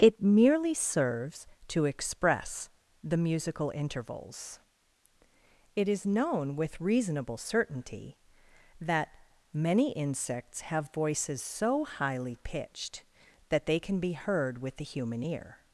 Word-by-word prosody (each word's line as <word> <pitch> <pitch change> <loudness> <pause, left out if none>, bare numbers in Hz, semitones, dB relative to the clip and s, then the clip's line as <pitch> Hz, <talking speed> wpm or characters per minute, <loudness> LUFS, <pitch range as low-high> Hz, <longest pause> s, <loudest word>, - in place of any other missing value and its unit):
It 220 0 +10
merely 255 +12 +7
serves 135 - 0 0.2
to 160 -3 +2
express 140 -2 0 0.3
the 170 - 0
musical 160 -2 0
intervals. 145 -5 -7 1.2
It 205 -1 +2
is 200 -1 0
known 200 - +1
with 160 +1 -3
reasonable 165 - +1
certainty 150 - -3 0.6
that 165 -2 +1 0.4
many 175 - +3
insects 135 - -3
have 155 -2 -3
voices 150 -4 -1
so 265 +8 +1
highly 130 - -3
pitched - - -7 0.5
that 155 -2 +2
they 160 +1 +4
can 195 +2 -2
be 180 0 -1
heard 150 - -1
with 130 +1 -7
the 150 - -7
human 120 -5 -5
ear. 160 +4 -6
160 Hz, 120 wpm, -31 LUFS, 140-200 Hz, 1.2 s, It